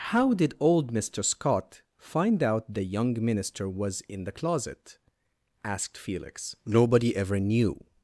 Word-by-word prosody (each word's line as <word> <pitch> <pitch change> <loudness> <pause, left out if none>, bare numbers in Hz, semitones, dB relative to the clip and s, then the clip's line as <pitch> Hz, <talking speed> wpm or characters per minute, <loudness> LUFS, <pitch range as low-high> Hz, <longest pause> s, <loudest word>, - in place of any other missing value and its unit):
"How 245 +2 +4
did 160 - +1
old 155 -4 +4
Mister 110 -3 -3
Scott - - 0
find 205 +7 0
out 110 -1 0
the 100 -2 -2
young 110 +5 -1
minister 100 -3 -2
was 95 0 -4
in 95 -2 -9
the - - -7
closet?" 160 -8 -4 0.6
asked - - -5
Felix. - - -8
"Nobody 120 +1 +5
ever 100 0 0
knew. 105 +1 +1
115 Hz, 140 wpm, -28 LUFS, 100-150 Hz, 0.6 s, Nobody